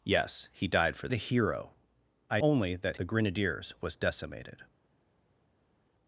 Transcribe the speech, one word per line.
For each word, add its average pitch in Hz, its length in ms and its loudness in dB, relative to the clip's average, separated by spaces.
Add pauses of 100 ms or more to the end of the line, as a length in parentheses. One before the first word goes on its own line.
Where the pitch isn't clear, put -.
Yes, - 480 0
he - 160 -4
died 82 280 2
for - 160 -10
a 120 60 0
hero! 92 520 0 (600)
I 110 100 2
only 110 380 2
that 90 220 -4
the 95 80 -4
Grenadiers, 98 760 0
was 82 140 -4
decimated. - 680 -4 (1400)